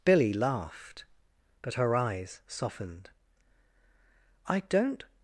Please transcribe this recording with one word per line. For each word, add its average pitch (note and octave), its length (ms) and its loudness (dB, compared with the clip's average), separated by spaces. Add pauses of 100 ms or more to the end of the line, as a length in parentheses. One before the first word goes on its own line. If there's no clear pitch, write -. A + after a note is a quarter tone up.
Billy D3 300 6
laughed, A2 720 -4 (560)
but - 140 -8
her A#2+ 220 2
eyes G2+ 500 -2
softened. F#2 640 -8 (1400)
"I F#3+ 220 2
don't B3 380 2 (180)